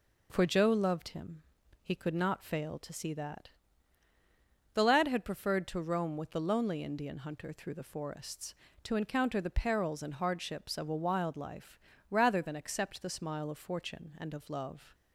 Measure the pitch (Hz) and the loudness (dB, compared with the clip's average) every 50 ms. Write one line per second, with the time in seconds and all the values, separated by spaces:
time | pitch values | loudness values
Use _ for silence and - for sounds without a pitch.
0 | _ _ _ _ _ _ - - 180 165 - 190 208 226 226 214 196 185 180 160 | _ _ _ _ _ _ 2 2 4 6 6 6 6 6 6 4 4 2 2 0
1 | - - - 165 - - 165 156 - - _ _ _ - - _ _ - 180 - | -4 -10 -12 -10 -12 -12 -14 -16 -18 -20 _ _ _ -20 -20 _ _ -4 -4 -2
2 | - 175 160 170 180 190 196 - - - 170 151 151 156 165 - - - 160 - | 0 0 2 2 2 2 0 -2 -4 -4 -2 -2 -2 -4 -6 -10 -10 -10 -10 -6
3 | - 160 156 151 147 147 151 - - - _ _ _ _ _ _ _ _ _ _ | -6 -6 -4 -4 -6 -6 -8 -10 -14 -20 _ _ _ _ _ _ _ _ _ _
4 | _ _ _ _ _ _ _ _ _ _ _ _ _ _ _ 214 214 226 254 294 | _ _ _ _ _ _ _ _ _ _ _ _ _ _ _ 6 8 8 8 8
5 | 320 294 254 226 - - 190 - - 202 196 190 175 - - 180 160 160 170 170 | 6 4 2 0 0 -2 -8 -2 0 2 2 2 0 0 -4 -4 0 0 0 0
6 | 170 160 151 156 160 - - 160 160 175 214 233 233 208 170 151 147 147 143 147 | 0 0 -2 -4 -6 -4 -2 -2 0 2 2 2 2 0 -2 -2 -4 -4 -4 -4
7 | 143 139 151 135 131 151 151 - - 156 151 - - - 143 160 139 - - 156 | -6 -8 -8 -8 -8 -8 -10 -8 -10 -12 -12 -10 -8 -8 -8 -8 -12 -8 -8 -6
8 | 147 143 - - 139 - - - - - - _ - - _ - _ - 233 214 | -6 -6 -8 -8 -12 -12 -12 -10 -12 -14 -14 _ -20 -20 _ -18 _ 0 0 0
9 | 214 - - 262 262 247 - 208 170 175 _ - - 233 220 214 185 156 156 151 | 0 0 2 2 2 2 2 0 -2 2 _ 2 2 4 2 2 2 0 -2 -4
10 | 151 147 139 135 180 180 180 175 - - 160 143 - - - - 151 151 156 156 | -6 -8 -4 -2 0 0 0 -2 -4 -6 -6 -8 -6 -6 -6 -6 -2 -2 -2 0
11 | 165 175 185 190 175 160 151 147 143 - - - - - - _ _ - - _ | 2 2 2 2 0 0 -2 -4 -8 -8 -10 -12 -16 -18 -20 _ _ -20 -20 _
12 | _ _ 196 214 233 247 202 180 160 160 151 151 - - - - 196 - - - | _ _ 4 6 6 6 6 2 0 -2 -6 -6 -6 -6 -2 -2 -2 -4 -4 -10
13 | - 180 - - 170 160 156 151 151 151 151 - - - 180 170 - - - - | -8 -8 -6 -4 -4 -4 -2 -2 -4 -4 -6 -8 -6 -6 -6 -4 -4 -8 -12 -10
14 | - 160 147 156 165 156 147 147 - - 151 143 131 135 156 143 - - - _ | -14 -16 -12 -10 -8 -8 -8 -10 -8 -6 -6 -4 -4 -6 -8 -14 -18 -20 -20 _
15 | _ _ | _ _